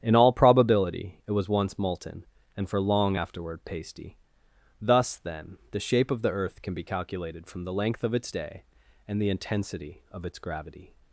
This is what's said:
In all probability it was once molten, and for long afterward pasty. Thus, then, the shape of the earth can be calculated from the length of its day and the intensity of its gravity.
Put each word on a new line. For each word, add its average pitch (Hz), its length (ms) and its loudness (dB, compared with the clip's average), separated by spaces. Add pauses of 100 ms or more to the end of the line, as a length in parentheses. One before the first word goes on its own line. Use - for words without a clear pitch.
In 110 120 4
all 120 180 8
probability 104 920 4
it 107 40 -6
was 101 160 0
once 101 300 0
molten, 92 480 -6 (320)
and 98 100 -4
for 101 140 -2
long 101 340 2
afterward 82 520 -6
pasty. 78 520 -12 (640)
Thus, 120 360 2
then, 82 400 -10 (160)
the 98 80 -4
shape 131 300 0
of 117 120 -2
the 95 80 0
earth 95 320 -4
can 95 100 -6
be 85 120 -6
calculated 87 640 -8
from 90 180 -10
the 92 80 -6
length 104 300 -2
of 113 100 -2
its 120 180 -4
day - 360 -10 (440)
and 104 140 -2
the 101 80 2
intensity 92 800 -4
of 87 160 -10
its - 140 -10
gravity. 78 560 -10 (160)